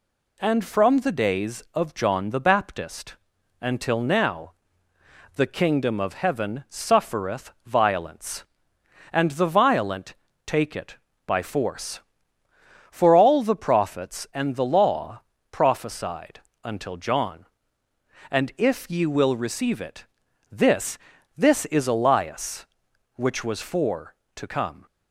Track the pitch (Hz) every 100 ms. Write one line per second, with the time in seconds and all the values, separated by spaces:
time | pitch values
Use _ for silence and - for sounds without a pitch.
0 | _ _ _ _ 208 226 190 - 214 269
1 | 269 151 107 92 104 120 - 156 165 -
2 | 107 95 101 131 151 196 190 - 82 -
3 | - - _ _ _ _ 123 127 - 117
4 | 120 208 165 85 80 _ _ _ _ _
5 | _ - - - 131 - 175 147 127 104
6 | 98 - 185 120 104 123 - - - 220
7 | - 110 95 120 - _ - 120 107 92
8 | 82 80 - - - _ _ _ _ _
9 | - 165 165 143 175 175 262 233 101 95
10 | - - _ _ - 156 151 - - -
11 | _ _ - 95 90 147 107 - - -
12 | _ _ _ _ _ _ _ - _ -
13 | 170 170 226 294 220 214 - 113 98 92
14 | 92 - - 135 143 127 127 170 190 78
15 | 78 107 _ _ _ - 143 123 113 -
16 | 95 82 85 - _ _ 117 104 98 90
17 | 113 135 107 82 _ _ _ _ _ _
18 | _ _ - 135 135 - 240 - - 170
19 | 165 143 135 120 117 - 247 143 82 -
20 | - _ _ _ _ 104 247 98 - -
21 | - _ _ - 262 294 - 156 127 113
22 | 127 123 82 - - - - _ _ _
23 | _ - 127 - 117 107 - 180 131 85
24 | 76 _ _ - - 147 101 71 - _
25 | _